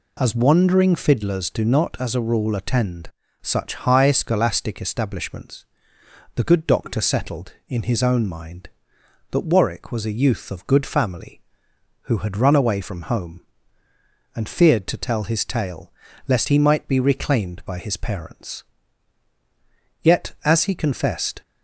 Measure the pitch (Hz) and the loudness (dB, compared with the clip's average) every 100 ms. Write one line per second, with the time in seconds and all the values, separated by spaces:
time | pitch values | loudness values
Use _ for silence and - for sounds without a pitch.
0 | _ - 127 117 123 170 185 185 185 175 | _ -2 -2 2 4 6 6 4 4 2
1 | - 139 101 95 92 - 110 135 170 - | 2 2 0 -4 -4 -2 2 2 0 -4
2 | 123 120 113 113 110 101 - 127 101 87 | -4 -2 0 0 0 -2 0 0 0 -6
3 | 80 _ _ _ - 107 - - - 127 | -12 _ _ _ -4 -4 -4 -6 2 4
4 | 139 139 - 110 117 - 110 - 95 - | 4 2 -2 0 0 0 -4 -6 -6 -4
5 | 107 95 - 90 - - _ _ _ _ | -6 -6 -8 -12 -14 -20 _ _ _ _
6 | _ - - - - 170 - 123 - - | _ -20 -8 -4 2 2 4 0 0 -4
7 | - 123 - 85 92 - _ 123 101 117 | -2 -2 -4 -10 -12 -20 _ -4 -2 0
8 | 123 123 104 82 80 85 - _ _ _ | 2 2 0 -6 -12 -14 -18 _ _ _
9 | _ _ _ 135 156 180 110 85 - 117 | _ _ _ -4 2 4 4 -2 -8 -6
10 | 104 107 139 - - 90 - 139 135 151 | -4 2 2 2 -4 -12 2 2 2 -2
11 | 107 87 - - _ _ _ _ _ _ | -2 -6 -14 -20 _ _ _ _ _ _
12 | - 110 98 98 131 147 120 101 - 90 | -2 -2 0 2 2 4 0 -2 -6 -10
13 | 85 117 85 90 _ _ _ _ _ _ | -4 -4 -4 -14 _ _ _ _ _ _
14 | _ _ _ - 107 - 170 113 - 113 | _ _ _ -10 -8 4 6 6 0 -8
15 | - 113 95 113 - 123 95 85 - _ | -4 -4 -2 -4 -4 -4 -4 -8 -16 _
16 | - - - 127 - 147 147 151 - 131 | -20 -16 -2 0 2 4 4 2 0 0
17 | 131 - - 135 92 92 - 90 107 - | 2 0 0 0 -2 -8 -8 -8 -6 -4
18 | - 92 82 - - - _ _ _ _ | -2 -4 -8 -16 -16 -16 _ _ _ _
19 | _ _ _ _ _ _ _ _ _ _ | _ _ _ _ _ _ _ _ _ _
20 | 160 170 - - 151 160 - 185 151 127 | 2 4 0 -4 2 2 2 0 -2 0
21 | 127 85 - - _ _ | -2 -2 -8 -10 _ _